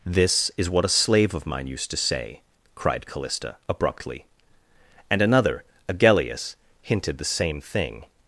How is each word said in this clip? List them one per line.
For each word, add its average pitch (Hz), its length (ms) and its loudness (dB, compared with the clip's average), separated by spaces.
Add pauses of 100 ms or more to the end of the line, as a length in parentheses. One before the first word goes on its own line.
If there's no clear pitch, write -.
"This 92 520 2
is 90 100 -2
what 90 160 2
a 95 120 0
slave 107 400 4
of 76 100 -6
mine 67 220 -6
used 65 240 -8
to 76 60 -6
say," 60 440 -4 (320)
cried - 320 -2
Callista, - 520 -8 (120)
abruptly;"... 67 580 -4 (840)
and 101 100 2
another, 104 440 4 (240)
Agellius, 90 680 2 (280)
hinted 87 360 -2
the 73 60 -10
same 78 360 -2
thing... 60 440 -6 (220)